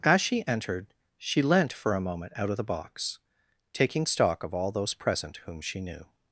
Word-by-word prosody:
As 180 Hz, -, +8 dB
she 235 Hz, +2 st, +1 dB
entered, 105 Hz, -5 st, -3 dB, 0.2 s
she 150 Hz, -, +2 dB
leant 170 Hz, -1 st, +5 dB
for 105 Hz, -, 0 dB
a 95 Hz, -, 0 dB
moment 90 Hz, -1 st, -6 dB
out 100 Hz, -2 st, -2 dB
of 100 Hz, -, -1 dB
the -, -, -3 dB
box, -, -, -4 dB, 0.5 s
taking 155 Hz, +4 st, +2 dB
stock 85 Hz, -, +3 dB
of -, -, -7 dB
all 90 Hz, +2 st, -1 dB
those 100 Hz, 0 st, -1 dB
present -, -, -2 dB
whom 80 Hz, -2 st, -12 dB
she 95 Hz, +5 st, -5 dB
knew. 85 Hz, -3 st, -10 dB
100 Hz, 200 wpm, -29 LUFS, 90-135 Hz, 0.5 s, As